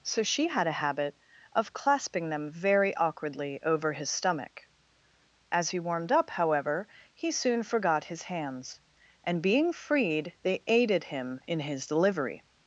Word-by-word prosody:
So 225 - +1
she 290 +9 +2
had 180 - +1
a 160 - +1
habit 145 -1 -1 0.4
of 225 -1 0
clasping 260 - +1
them 150 -1 -4
very 195 +4 +3
awkwardly 145 -3 -2
over 160 -1 +1
his 145 -1 -5
stomach. 175 -6 -2 0.8
As 175 -1 +2
he 180 0 -2
warmed 170 -1 -3
up, 325 +1 +4
however, 155 +2 +1 0.3
he 330 0 -3
soon 245 -5 +2
forgot 190 -9 +1
his 170 -1 -9
hands; 135 -8 -7 0.4
and 175 -1 -1
being 270 - +4
freed, 175 - 0
they 185 0 -1
aided 225 -7 +4
him 130 -3 -7
in 170 -1 -1
his 145 -3 -5
delivery. 155 -3 +1
170 Hz, 150 wpm, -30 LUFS, 150-200 Hz, 0.8 s, up